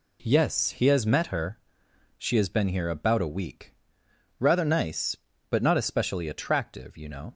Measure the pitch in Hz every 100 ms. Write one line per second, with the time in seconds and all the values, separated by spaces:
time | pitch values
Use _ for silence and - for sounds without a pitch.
0 | _ _ 113 143 135 - - - 127 143
1 | 107 143 170 85 82 - _ _ _ _
2 | _ _ - 120 98 110 98 92 85 80
3 | 110 117 82 85 85 - - _ _ _
4 | _ _ _ _ 135 175 156 160 85 -
5 | - - _ _ _ 110 127 165 - -
6 | 107 92 80 - - 151 117 - 64 -
7 | 76 139 87